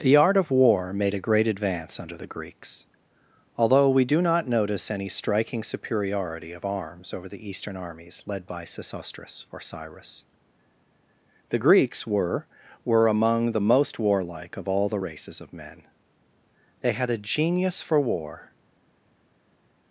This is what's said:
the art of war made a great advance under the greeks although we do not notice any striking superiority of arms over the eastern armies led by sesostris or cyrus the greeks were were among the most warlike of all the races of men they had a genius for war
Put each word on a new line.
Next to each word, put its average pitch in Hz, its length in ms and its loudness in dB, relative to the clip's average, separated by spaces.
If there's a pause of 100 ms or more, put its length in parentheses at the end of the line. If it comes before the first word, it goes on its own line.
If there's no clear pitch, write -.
the 135 140 6
art 170 200 6
of 190 140 2
war 107 440 4
made 101 200 2
a 101 60 -2
great 110 280 2
advance 95 520 -2
under 85 180 -10
the - 80 -10
greeks - 640 -12 (680)
although 131 320 6
we 131 160 6
do 143 160 4
not 165 280 2
notice 107 420 0
any 98 180 -2
striking 113 540 -2
superiority 95 920 -4
of 87 120 -10
arms 90 480 -4
over 92 160 -8
the 104 180 -10
eastern 95 300 -6
armies 87 480 -10
led 98 220 -6
by 87 160 -8
sesostris - 880 -8
or - 80 -12
cyrus 80 640 -10 (1300)
the 117 100 0
greeks 143 480 2
were 104 400 0 (360)
were 113 220 4
among 113 460 2
the 107 100 0
most 123 380 2
warlike 90 580 -2
of 90 100 -6
all 98 220 2
the 101 100 -2
races 85 440 -6
of 80 120 -16
men 80 300 -16 (960)
they 123 140 0
had 120 180 -2
a 117 60 0
genius 170 680 0
for 151 160 2
war 85 560 -4 (1400)